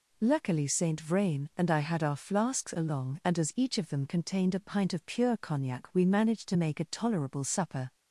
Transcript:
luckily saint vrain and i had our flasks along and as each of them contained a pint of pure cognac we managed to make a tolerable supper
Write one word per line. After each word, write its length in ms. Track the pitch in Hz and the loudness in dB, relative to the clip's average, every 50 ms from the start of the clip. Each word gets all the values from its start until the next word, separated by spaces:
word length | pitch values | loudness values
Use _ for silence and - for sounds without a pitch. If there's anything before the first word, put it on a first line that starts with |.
| _ _ _ - | _ _ _ 0
luckily 480 | 214 233 294 311 - - 170 151 143 | 2 2 2 2 2 0 0 0 0
saint 340 | 139 - - 180 165 160 151 | 0 0 0 2 0 0 -2
vrain 480 | 160 151 170 196 208 185 147 139 143 - _ | -2 0 2 2 2 2 0 -2 -4 -6 _
and 120 | - 175 165 | 0 2 4
i 100 | 160 151 | 4 2
had 240 | 147 156 165 160 156 | 2 0 0 0 0
our 120 | 147 143 | 0 -2
flasks 580 | 139 - - 196 202 220 247 262 - - - - | -4 -4 -2 0 0 0 0 -2 -4 -6 -4 -4
along 480 | 175 160 156 151 135 131 131 135 165 - | -4 -2 -2 -2 -2 -2 -4 -6 -2 0
and 120 | 180 175 | 0 2
as 160 | 170 160 - - | 2 0 0 0
each 220 | - 254 254 - | -2 -2 0 0
of 120 | 226 165 - | -4 -2 -2
them 160 | 151 139 139 | -2 -2 -2
contained 500 | - - 175 165 - 190 196 185 185 185 | 0 -2 -2 -2 -2 0 2 2 2 0
a 40 | 190 | 0
pint 340 | - - - 202 196 175 - | -4 -2 -2 0 0 0 -2
of 120 | 170 _ | -4 _
pure 320 | - - - 240 247 233 | -6 -2 0 2 2 0
cognac 560 | - - - 156 139 135 131 123 127 - - - | -2 -2 -4 -2 -2 -2 -2 -4 -6 -10 -2 2
we 120 | 185 180 | 2 4
managed 420 | 185 196 202 220 226 226 - - - | 4 4 4 4 2 0 -2 -2 -2
to 80 | 196 | 0
make 240 | 175 165 156 147 - | 2 2 0 0 -2
a 60 | 160 | -6
tolerable 580 | _ - - 208 240 220 170 139 135 - 143 135 | _ -4 -4 -2 0 0 0 -2 -2 -4 -4 -4
supper 480 | - - - 175 - - 135 127 131 _ _ _ _ | -2 -2 -2 -2 -2 -4 -6 -6 -6 _ _ _ _